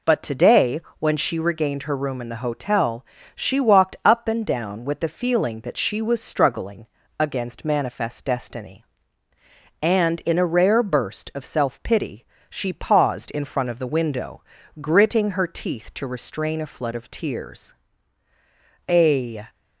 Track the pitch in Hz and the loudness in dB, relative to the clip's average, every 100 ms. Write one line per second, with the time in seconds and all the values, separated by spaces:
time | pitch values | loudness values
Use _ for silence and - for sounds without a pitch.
0 | - 156 - 131 180 240 123 131 - _ | 2 0 0 4 6 6 4 -2 -8 _
1 | 156 151 - 165 165 160 147 143 147 139 | -2 0 -2 0 -2 0 -2 -2 -4 -2
2 | 139 127 117 113 123 117 - 208 131 117 | -2 -4 -6 -6 -6 -6 0 2 2 -2
3 | _ - - - - 277 240 196 185 - | _ -20 -20 -6 -2 2 6 6 6 2
4 | 202 233 - 226 202 127 104 104 123 147 | 4 4 0 -2 -2 -2 -4 -6 -4 -2
5 | 160 - 247 240 131 110 113 - - 214 | -4 -4 -2 0 0 -4 -8 -4 -4 -2
6 | 220 233 - - 151 117 98 101 113 _ | -2 -2 -2 2 2 2 -10 -12 -20 _
7 | _ - 156 135 120 - 151 147 131 - | _ -4 -2 -2 -4 -4 -2 -2 -2 -4
8 | 117 - - 123 - 120 98 95 _ _ | -4 -2 -2 -2 -2 -6 -12 -18 _ _
9 | _ _ _ _ _ _ _ _ 160 185 | _ _ _ _ _ _ _ _ 0 2
10 | 165 165 - 165 180 175 190 226 214 151 | 2 0 0 0 2 4 4 2 2 0
11 | 101 - - 143 - 156 139 - - 226 | 0 -6 -6 -8 -4 0 0 -2 0 0
12 | 92 104 _ _ _ - 196 175 - 202 | 0 -10 _ _ _ -6 -6 -6 2 4
13 | 127 90 - 147 143 143 123 117 127 156 | 4 0 -4 -4 -4 -4 -4 -6 -4 -2
14 | 160 131 73 67 _ - - - 147 175 | 0 -2 -6 -12 _ -20 -20 -12 2 4
15 | 214 226 208 185 175 - 202 120 - - | 4 2 0 -2 -4 -4 -6 -6 -8 -10
16 | 127 123 - - 156 156 156 - 117 117 | -8 -6 -6 -2 -2 -2 -6 -6 -6 -6
17 | - - 156 117 62 - - _ _ _ | -8 -6 -4 -6 -8 -8 -10 _ _ _
18 | _ _ _ _ _ _ _ _ - 175 | _ _ _ _ _ _ _ _ 2 4
19 | 160 139 123 110 110 _ _ _ | 4 2 -2 -10 -14 _ _ _